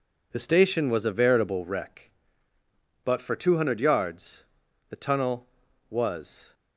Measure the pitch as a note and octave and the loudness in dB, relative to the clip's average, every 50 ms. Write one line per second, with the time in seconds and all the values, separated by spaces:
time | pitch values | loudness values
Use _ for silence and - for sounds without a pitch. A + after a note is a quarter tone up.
0 | _ _ _ _ _ _ - A#2+ - - D#3+ F3+ F#3+ F#3 - E3 D3+ C3 A2+ A2 | _ _ _ _ _ _ -10 -10 -2 2 4 4 4 4 2 -2 0 0 0 0
1 | G#2 A2+ F#2+ G#2 B2 B2 B2+ A#2 G#2 F2+ G2 F2+ F2 E2+ G2 F#2 - - _ - | 0 -2 2 2 4 4 4 4 2 0 -2 -6 -4 -4 -6 -6 -6 -8 _ -20
2 | - _ _ _ _ _ _ _ _ _ _ _ _ _ _ _ _ _ _ _ | -20 _ _ _ _ _ _ _ _ _ _ _ _ _ _ _ _ _ _ _
3 | _ B2+ B2+ - - - A#2 - - F3+ F3 D#3+ - C#3 A#2+ G2+ B2+ D3+ C#3+ A2+ | _ -2 -2 -2 -2 -6 -6 0 2 2 2 2 2 -2 0 0 2 2 2 2
4 | F#2+ F2 E2+ F2+ - - - - _ _ _ _ _ _ _ _ _ _ - _ | 0 -4 -8 -12 -18 -20 -20 -20 _ _ _ _ _ _ _ _ _ _ -14 _
5 | - - C#3 C#3 C3 B2+ B2 A#2 - _ _ _ _ _ _ _ _ _ G#2+ A#2 | -2 -2 0 0 0 -2 -4 -6 -8 _ _ _ _ _ _ _ _ _ -4 -2
6 | A#2+ G#2+ F2+ D#2+ D2 - - - - - _ _ _ _ _ | -2 -2 -4 -6 -10 -14 -20 -20 -20 -20 _ _ _ _ _